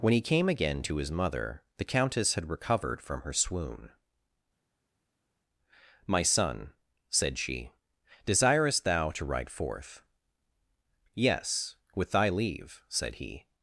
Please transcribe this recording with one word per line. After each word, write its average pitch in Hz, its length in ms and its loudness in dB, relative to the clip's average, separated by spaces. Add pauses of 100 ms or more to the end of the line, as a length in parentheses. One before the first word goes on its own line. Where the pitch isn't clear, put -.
When 113 120 6
he 117 80 6
came 170 280 2
again 73 340 0
to 78 140 -2
his 71 140 -2
mother, 71 520 -2 (140)
the - 80 -2
countess 127 480 0
had 82 160 -4
recovered 78 520 -2
from - 200 -6
her 73 100 -8
swoon. 65 600 -4 (2250)
"My 90 160 2
son," 67 520 0 (360)
said - 300 0
she, 62 320 -6 (540)
"desirest 135 580 4
thou 82 260 2
to 73 160 -6
ride 64 240 -2
forth?" - 540 -8 (1120)
"Yes, - 640 0 (180)
with 92 160 0
thy 104 180 4
leave," 95 580 -4
said - 280 -4
he. - 320 -12 (140)